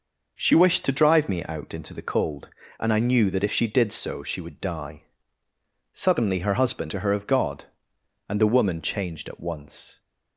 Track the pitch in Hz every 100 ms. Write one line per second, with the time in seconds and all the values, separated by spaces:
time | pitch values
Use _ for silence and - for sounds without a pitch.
0 | _ _ _ - - 160 180 - - 131
1 | 151 160 147 90 - 80 - 82 - 82
2 | - 113 85 71 - _ - - 110 107
3 | 120 127 101 92 107 - 113 127 110 -
4 | - 71 71 - 82 76 95 82 71 78
5 | _ _ _ _ _ _ _ _ _ -
6 | - 165 107 92 95 101 127 - 80 85
7 | 101 101 - 131 82 73 - _ _ _
8 | _ _ - 101 107 123 104 82 - -
9 | 90 80 - - 85 78 71 - - -
10 | _ _ _